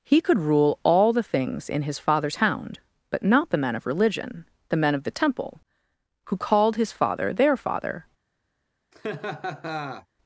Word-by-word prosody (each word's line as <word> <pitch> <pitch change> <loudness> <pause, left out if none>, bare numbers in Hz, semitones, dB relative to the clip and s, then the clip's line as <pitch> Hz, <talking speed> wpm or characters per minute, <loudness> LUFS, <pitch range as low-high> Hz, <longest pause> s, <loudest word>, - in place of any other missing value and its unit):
He 295 +3 +5
could 345 - +3
rule 150 -2 +3
all 200 +7 +6
the 240 0 +1
things 130 -9 -4
in 145 - -2
his 145 -1 -5
father's 150 -1 0
hound, 220 - -1 0.3
but - - -4
not 265 - +4
the - - +1
men 130 -5 -2
of 110 - -9
religion, 170 - -1 0.2
the - - +1
men 150 -2 +2
of 140 -1 -4
the - - -4
temple, 305 -5 -2 0.7
who 200 - -3
called 215 +3 +3
his 230 -2 -1
father - - -1
their 275 +2 +4
Father. - - -6
190 Hz, 160 wpm, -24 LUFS, 150-230 Hz, 0.7 s, all